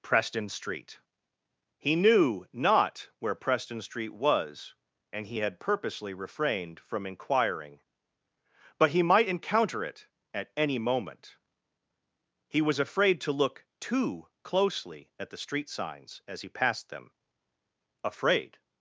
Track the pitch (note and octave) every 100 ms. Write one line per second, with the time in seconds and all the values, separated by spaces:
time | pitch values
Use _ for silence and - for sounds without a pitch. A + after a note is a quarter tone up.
0 | - A#2 A2 A2+ G#2 - - D#2+ - -
1 | _ _ _ _ _ _ _ _ C#3+ D#3+
2 | G3+ A#3 C#3+ G2 - A#2 D#3+ G#3 G2 -
3 | - _ A2 F#2+ - B2 - A#2 - B2
4 | A2 G2 C#3 A#2 D#2 D2 - _ _ _
5 | _ G#2+ G#2 A#2 G#2 F2+ - G3+ A2 -
6 | G#2 F#2 F#2+ - D3+ G#2 E2+ D#2+ _ A2
7 | G2 F#2 - C3 A2+ E2+ D2 C#2+ _ _
8 | _ _ _ _ _ _ - _ D#3 E3+
9 | E3+ G3+ A3+ F#3 - G#3+ A3 A2+ D#2+ -
10 | - _ _ G#2 G2 - D3+ B2+ A2+ B2+
11 | F2 - - _ _ _ _ _ _ _
12 | _ _ _ _ _ D3+ D3+ C#3 C#3 F#3+
13 | G3+ E3+ - C#3 C3+ - _ _ - C4
14 | G3 F2 - _ - F#3 G3 - - D2+
15 | - _ G2 - - C#3+ C#3+ - E2+ D2
16 | C2 - - F#2+ - - B2+ A2+ - C#2+
17 | - _ _ _ _ _ _ _ _ _
18 | - - C#3 F3 - _ _ _